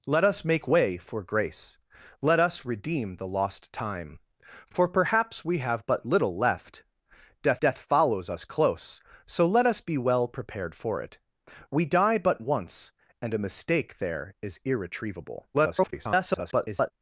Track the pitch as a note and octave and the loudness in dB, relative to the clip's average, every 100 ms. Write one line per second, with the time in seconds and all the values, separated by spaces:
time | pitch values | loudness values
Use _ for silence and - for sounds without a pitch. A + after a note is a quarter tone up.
0 | - D3+ G3 - D#3+ D#3+ - A2+ A#2 F2 | 0 4 4 2 0 0 4 4 4 0
1 | - A2 F2+ G#2+ G2 - - - _ - | -6 -10 -2 -2 0 -6 -12 -14 _ -20
2 | - - C#3+ E3 E3+ - B2+ A2 D3 E3 | -20 -2 2 4 4 0 -6 -6 -4 -4
3 | G#2 F2+ F#2+ F#2+ G2 - - - A2 F#2 | -4 -6 -4 0 0 -4 -12 -8 -6 -6
4 | D#2 - _ _ - - - - F3+ F#3 | -10 -16 _ _ -20 -20 -8 0 2 4
5 | F3 A3 A3+ - D#3 F3 B2+ A#2 - B2+ | 2 2 0 -6 -4 -2 -2 -2 0 -2
6 | A#2 F#3 A2+ F2 A#2+ F2+ - - _ _ | 2 2 2 2 0 0 -8 -20 _ _
7 | _ - - _ D3 B2 D3 - - D3 | _ -20 -20 _ 0 2 0 0 0 2
8 | D#3 G2+ F2 E2+ - - D3 E2+ - - | 4 0 -4 -8 -6 2 2 2 -10 -14
9 | _ - - - E3+ A3 B3 A3 - D3 | _ -20 -8 0 4 4 4 0 -2 0
10 | B2 B2 B2 - - G#2 F2 - A#2 F2+ | 2 2 0 -4 -10 -8 -8 -6 -4 -4
11 | A1+ - _ _ - - - C#3+ D#3 F3 | -6 -14 _ _ -20 -20 -4 -2 2 2
12 | G3+ A3+ F3 - A#2 C#3 F2 - - _ | 4 2 0 0 -2 -4 -2 -8 -10 _
13 | _ _ A#2 A2 G2+ - - E3 - - | _ _ -4 -2 -2 -4 0 -2 -2 -6
14 | F#2 D#2+ F2 - G#2 - C3 B2+ F2 - | -4 -4 -8 -10 -10 -8 -4 -2 -4 -8
15 | A2 F2 C#2+ - _ C#3 D#3 - F#3 - | -8 -10 -12 -14 _ 0 2 2 0 -2
16 | A2+ F3+ F3+ - F2 B2 - G2+ B2+ _ | -2 -2 0 -4 0 -2 0 -2 -2 _